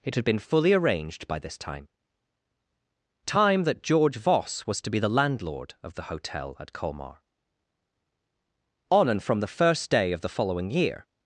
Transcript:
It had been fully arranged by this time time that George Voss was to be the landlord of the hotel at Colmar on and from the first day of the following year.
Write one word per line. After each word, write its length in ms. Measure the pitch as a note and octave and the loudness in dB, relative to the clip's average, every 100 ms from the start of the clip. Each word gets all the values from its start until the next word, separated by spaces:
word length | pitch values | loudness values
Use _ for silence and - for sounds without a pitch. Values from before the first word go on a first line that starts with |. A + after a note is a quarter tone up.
It 120 | - | -2
had 100 | B2+ | -2
been 140 | A#2 A2 | 0 0
fully 340 | - D#3+ E3 | 2 2 4
arranged 540 | G3 E3 F2 D#2 - - | 4 2 0 -4 -10 -8
by 120 | D#2 | -6
this 180 | C#2+ - | -6 -12
time 300 | - C#2+ D2 _ _ _ _ _ _ _ _ _ _ _ _ _ | -10 -10 -12 _ _ _ _ _ _ _ _ _ _ _ _ _
time 400 | - G3 G#3 G3 | -4 2 4 4
that 200 | D#3+ - | 0 -2
George 340 | - D#3 D3+ A2+ | 2 4 4 2
Voss 500 | F3+ C#3+ - - - | 2 2 0 -8 -6
was 140 | G2+ | -6
to 80 | A2 | -2
be 100 | G#2+ | 0
the 80 | G#2 | 2
landlord 680 | B2 C#3+ B2+ E2+ C#2 B1+ - | 2 0 -2 -6 -8 -12 -14
of 100 | D#2+ | -14
the 160 | - - | -12 -10
hotel 440 | D#2+ - D#2 C#2 C2 | -10 -8 -8 -8 -12
at 140 | C#2+ | -16
Colmar 480 | - E2 D2 C2+ C#2+ _ _ _ _ _ _ _ _ _ _ _ _ _ _ _ _ _ | -8 -8 -6 -14 -16 _ _ _ _ _ _ _ _ _ _ _ _ _ _ _ _ _
on 180 | G3 D#3 | 4 4
and 140 | G2+ | 2
from 180 | - G#2+ | 0 0
the 160 | G#2 | 0
first 340 | - E3+ D#3+ - | 2 2 2 2
day 220 | B2 F#2 | 2 2
of 80 | F2 | 0
the 100 | F2+ | -4
following 400 | - G2+ F2+ F#2 | -2 -2 -2 -2
year. 360 | D3+ C3+ - - _ | 0 -2 -2 -16 _